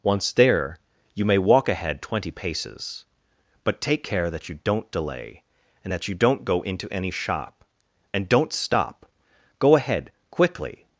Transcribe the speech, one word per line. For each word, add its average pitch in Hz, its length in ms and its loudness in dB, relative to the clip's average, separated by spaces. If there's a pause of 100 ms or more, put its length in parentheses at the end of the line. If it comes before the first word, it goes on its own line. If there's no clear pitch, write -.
Once 101 300 0
there 92 460 4 (340)
you 104 100 -4
may 101 140 4
walk 113 320 4
ahead 82 320 -4
twenty 101 300 -6
paces, - 720 -10 (580)
but - 180 -2
take 147 220 -2
care 87 280 -2
that 80 180 -10
you 80 140 -10
don't 107 280 -2
delay 64 520 -8 (400)
and 92 100 -4
that 90 160 -4
you 101 60 -6
don't 120 320 2
go 92 160 2
into 92 300 -6
any 92 200 -4
shop, - 520 -6 (500)
and 98 160 -4
don't 139 240 4
stop. - 520 -2 (540)
Go 147 160 8
ahead, 120 360 -2 (180)
quickly!" - 580 -2 (120)